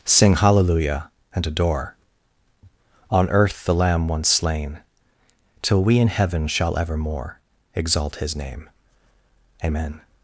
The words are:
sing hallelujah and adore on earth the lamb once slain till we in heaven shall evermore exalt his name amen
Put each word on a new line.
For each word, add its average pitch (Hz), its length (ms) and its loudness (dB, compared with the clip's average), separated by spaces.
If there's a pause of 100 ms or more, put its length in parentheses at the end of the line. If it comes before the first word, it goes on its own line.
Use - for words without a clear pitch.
sing 101 320 4
hallelujah 82 720 2 (240)
and 87 120 -4
adore 80 500 -4 (1120)
on 92 200 2
earth 101 360 0
the 90 100 2
lamb 85 320 2
once 80 220 -2
slain 78 500 -4 (840)
till 95 220 2
we 117 160 4
in 117 80 4
heaven 87 400 0
shall - 300 -2
evermore 78 640 -6 (340)
exalt 78 440 -4
his 76 180 -6
name 67 340 -10 (960)
amen 76 380 -4 (220)